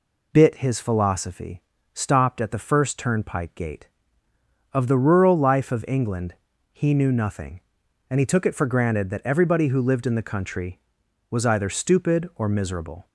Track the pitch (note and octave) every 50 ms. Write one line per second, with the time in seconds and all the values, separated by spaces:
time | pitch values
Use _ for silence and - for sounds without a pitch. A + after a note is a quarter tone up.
0 | _ _ _ _ _ _ _ D3+ D#3+ - - - - C3+ A2+ - - - A#2 G#2+
1 | G#2 G2 F#2+ F#2 - F#2 F2+ - F2+ F2+ F2+ F2+ _ _ _ _ _ _ _ -
2 | - - C#3+ C3 B2+ B2+ _ - A2+ G#2 - G#2 - - D3 D3 C#3+ - - -
3 | - B2 A2+ G#2+ G#2 - - F2+ F2 E2 _ - F2 D#2 C#2+ - - _ _ _
4 | _ _ _ _ _ _ _ _ _ _ _ _ _ _ - C3+ B2+ A#2+ C#3 B2+
5 | B2+ D3+ F3 F3+ F#3 F#3 F3+ D#3+ C#3 C3 C3 C3+ B2+ - C3 A2+ - - C3 C3+
6 | B2+ G#2+ F#2+ F2+ F2+ F2 - _ _ _ _ _ _ _ _ _ D3 D3 D3 C#3
7 | C#3 C3+ B2+ A#2 G#2+ G2+ - - D#2 C#2 E2+ F2+ _ _ _ _ _ _ _ _
8 | _ _ C3 C#3+ C#3 - - F#3 - G#3+ - - D#3 B2 A#2+ B2+ A#2+ A#2 A2+ G#2
9 | G2 F#2 G#2 G2 _ A#2+ C#3+ E3 F3+ D#3+ F3 D#3+ D#3+ C#3 B2+ C3+ B2 B2+ C3 A#2+
10 | A#2+ B2+ A#2 A2+ A2 - - G2 F#2+ - - F#2 F2+ F#2 F#2 _ _ _ _ _
11 | _ _ _ _ _ _ A#2 A#2+ A2 A#2+ A2 G2+ G2 G2 - - - - F3+ F3+
12 | F3+ F3 E3 E3+ E3 F3 _ - A2 G#2 G#2 G#2 G2 F2+ F#2 F2 E2 - D2+ F2+
13 | - _